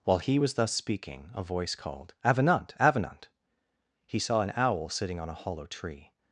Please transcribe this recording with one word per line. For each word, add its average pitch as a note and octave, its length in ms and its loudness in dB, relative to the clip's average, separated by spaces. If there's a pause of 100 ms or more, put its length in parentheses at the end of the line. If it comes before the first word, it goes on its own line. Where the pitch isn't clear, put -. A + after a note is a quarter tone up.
While F#2 160 6
he C3+ 220 2
was C#3+ 160 2
thus A2+ 200 2
speaking, D2 600 -6
a G2 100 -6
voice F2+ 320 -2
called, - 380 -10 (100)
"Avenant, C3 560 4
Avenant!" C3 480 2 (800)
he A2 140 -4
saw A2+ 220 2
an G2 140 -2
owl G2 340 0
sitting F2+ 300 -4
on E2 100 -6
a E2 40 -8
hollow D#2+ 320 -8
tree. D2 460 -10 (200)